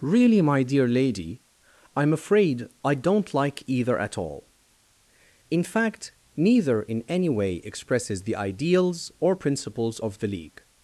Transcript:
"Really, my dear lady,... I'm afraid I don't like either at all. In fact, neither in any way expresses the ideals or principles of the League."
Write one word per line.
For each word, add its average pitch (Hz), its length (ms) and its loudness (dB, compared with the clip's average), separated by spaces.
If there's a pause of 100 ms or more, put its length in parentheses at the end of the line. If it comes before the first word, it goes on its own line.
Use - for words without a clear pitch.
"Really, 220 400 4
my 143 220 4
dear 131 240 2
lady,... 120 540 -2 (540)
I'm 147 180 2
afraid 156 540 2 (160)
I 143 120 0
don't 180 380 0
like 139 340 -2
either 123 320 0
at 104 180 -6
all. 78 300 -8 (1040)
In 170 120 0
fact, - 480 -4 (240)
neither 160 460 4
in 113 260 -6
any 180 220 -2
way 98 340 -2
expresses 104 600 -6
the 107 120 -4
ideals 165 840 0
or 180 160 2
principles 131 680 -2
of 104 220 -6
the 113 80 -4
League." 85 380 -8 (180)